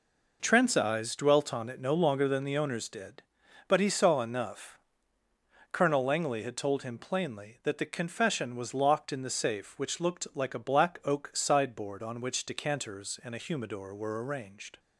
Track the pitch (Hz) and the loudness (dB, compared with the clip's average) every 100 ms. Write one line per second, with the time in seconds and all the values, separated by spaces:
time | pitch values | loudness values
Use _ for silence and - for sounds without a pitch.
0 | _ _ _ _ - 226 254 151 107 110 | _ _ _ _ 4 6 6 2 2 -2
1 | 113 - 143 147 143 123 113 127 127 160 | -4 0 6 6 4 -6 -6 -6 -2 2
2 | 160 139 139 135 139 143 147 117 - 107 | 2 4 2 0 0 -2 -2 -4 -6 -10
3 | 95 - _ _ _ - _ 185 202 - | -12 -16 _ _ _ -20 _ 4 4 4
4 | 190 143 117 123 107 - - - _ _ | 4 4 0 -4 -6 -8 -18 -20 _ _
5 | _ _ _ _ _ _ _ - 175 143 | _ _ _ _ _ _ _ 2 4 4
6 | 127 156 160 113 110 120 143 139 131 117 | 2 0 0 -2 -6 -4 -2 -2 -4 -10
7 | - 190 165 104 104 117 147 143 147 - | -4 -2 -2 -6 -14 -6 -4 -2 -4 -4
8 | 170 - 226 - 131 120 117 135 139 151 | -6 0 0 2 -4 -4 -4 2 4 4
9 | - 135 131 - 139 104 - - 135 - | 2 -8 -4 -2 -2 -2 -8 -8 -6 -2
10 | 170 175 - 143 131 123 117 139 170 - | -2 -2 -10 -4 -4 -4 2 4 4 0
11 | - 143 - - - 143 139 110 101 98 | -2 -2 -2 -4 2 4 2 -4 -8 -8
12 | 110 120 123 - - 117 151 143 113 98 | -8 -6 -4 -4 -6 -6 -4 -4 -6 -10
13 | 101 - 123 117 - 156 110 104 95 101 | -10 -10 -10 -10 -6 -6 -4 -8 -8 -6
14 | 107 110 127 143 101 101 - - _ | -4 -4 -4 -6 -8 -16 -18 -20 _